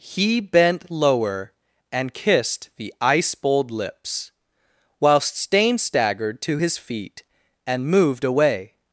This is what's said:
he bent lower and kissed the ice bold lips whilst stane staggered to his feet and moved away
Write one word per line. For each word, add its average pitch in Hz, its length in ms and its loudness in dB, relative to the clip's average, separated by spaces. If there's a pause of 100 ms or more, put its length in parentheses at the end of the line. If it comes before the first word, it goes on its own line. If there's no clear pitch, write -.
he 220 360 -2
bent 175 500 2
lower 117 640 -2 (380)
and 127 200 -6
kissed - 680 -2
the 107 220 -10
ice 143 360 0
bold 139 340 0
lips - 600 -10 (680)
whilst 147 380 2
stane 220 400 0
staggered 110 640 -2
to 151 160 -2
his 165 220 -2
feet - 480 -10 (420)
and 127 180 -4
moved 151 380 2
away 127 520 0 (180)